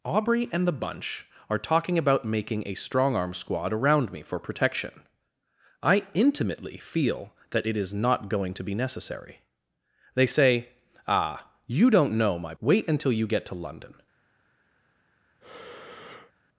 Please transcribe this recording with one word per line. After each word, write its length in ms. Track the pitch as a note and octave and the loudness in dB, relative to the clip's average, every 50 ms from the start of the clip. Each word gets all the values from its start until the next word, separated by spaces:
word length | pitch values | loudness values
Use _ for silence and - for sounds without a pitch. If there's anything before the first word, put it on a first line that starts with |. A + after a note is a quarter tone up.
| _ | _
Aubrey 460 | - D3 G#3 A3 A3+ A#3 A#3 A#3+ A#3 | 0 -2 0 0 2 0 0 0 -2
and 160 | - F3 F3+ | 0 0 0
the 40 | F3 | 0
bunch 560 | D#3 A#2 F#2+ E2+ E2 D#2+ - - - - - _ _ - - _ | 0 -2 -6 -6 -6 -8 -10 -10 -10 -12 -16 _ _ -20 -4 _
are 100 | G#2+ G#2+ | -2 -2
talking 380 | - - D#3+ E3 D#3+ - F3+ | 2 2 2 2 2 2 0
about 280 | E3+ C#3+ C#3+ C3+ - - | 2 4 4 2 2 2
making 380 | A2 A2 A2 G#2+ - A2+ G#2+ - | 0 -2 -2 0 -2 -4 -4 -4
a 80 | - F#2+ | -6 -6
strong 420 | - - - - C3 C3 C#3 B2 | -8 -6 -2 0 2 2 2 2
arm 180 | G2 F2+ F2+ F2+ | 0 -2 -2 -6
squad 380 | - - - G2 E2 E2+ F#2+ | -10 -4 -4 -4 -2 0 -2
around 400 | A2 A2 B2 C#3+ D3+ D3+ C3 - | -2 2 2 4 4 4 2 0
me 120 | F#2+ D#2 D#2 | -4 -10 -8
for 160 | - F#2 E2+ | -6 -6 -6
protection. 640 | - - G#2 - C3+ C3 - - - - - - _ _ _ _ _ _ _ _ _ _ _ _ _ _ _ _ - | -6 -8 -2 0 0 0 0 -4 -8 -10 -12 -18 _ _ _ _ _ _ _ _ _ _ _ _ _ _ _ _ 2
I 240 | C3+ F#3 G3+ - - - | 2 2 2 0 -2 0
intimately 640 | E3 A#3 C#4+ C#4+ - B2 G2 E2+ - F#2+ - - | 4 4 4 4 2 -2 -2 -2 -6 -8 -12 -12
feel 560 | - - - - E3 D3+ A#2 D2+ B1+ G2+ - _ _ - _ | -12 -16 -4 -2 0 2 2 0 -2 -8 -14 _ _ -14 _
that 140 | - A2 - | -2 -2 0
it 120 | A2 G#2+ | 0 0
is 160 | G#2+ G2 F#2 G2+ | 0 -2 -2 -2
not 360 | G2+ A2+ B2 B2+ - G#2+ G2 | 0 2 2 0 0 0 -4
going 240 | G#2+ G2+ F#2+ F#2 F#2 | -2 -2 -2 -4 -4
to 80 | - F#2+ | -6 -6
be 100 | F#2+ G2 | -4 -4
necessary. 680 | G#2+ B2+ C3 - - - - - G1+ G1+ - - - _ _ _ _ _ _ _ _ _ _ _ _ _ _ _ | -4 -4 -4 -6 -8 -8 -8 -8 -10 -10 -16 -20 -20 _ _ _ _ _ _ _ _ _ _ _ _ _ _ _
They 100 | B2+ C3 | 2 2
say: 440 | B2 - D3+ C#3+ C3 B2 A#2 A#2 - _ _ _ _ _ - _ | 4 4 4 6 6 6 4 0 -6 _ _ _ _ _ -14 _
"Ah, 420 | - G2+ F#2+ E2 D#2 D2 - - _ _ _ _ | 0 2 2 2 0 -4 -8 -14 _ _ _ _
you 240 | - A#2 D3+ A3+ B3+ | -4 2 4 6 6
don't 260 | A3 F3+ D3 A2 G#2+ | 6 6 4 4 2
know, 220 | A2 A2 G#2 F2+ F2 | 2 2 2 0 0
my. 160 | E2+ E2 E2 - | -4 -8 -10 -2
Wait 300 | G#2 A#2+ F3+ A3 - - | 2 2 2 2 4 0
until 240 | D#3 C#3+ - C3+ A#2+ | 0 2 2 0 2
you 140 | A2 A2 | 2 0
get 180 | G#2 G#2+ G2 - | 0 0 -2 -2
to 80 | - F#2+ | -4 -8
London." 460 | F2 E2 D2 D#2 E2 - - - - _ _ _ _ _ _ _ _ _ _ _ _ _ _ _ _ _ _ _ _ _ _ _ _ _ _ _ _ - - - - - - - - - - - - - - - - - _ _ _ _ _ _ | -8 -8 -8 -10 -12 -16 -18 -20 -20 _ _ _ _ _ _ _ _ _ _ _ _ _ _ _ _ _ _ _ _ _ _ _ _ _ _ _ _ -20 -20 -20 -18 -18 -18 -18 -18 -18 -18 -18 -18 -18 -20 -20 -20 -20 _ _ _ _ _ _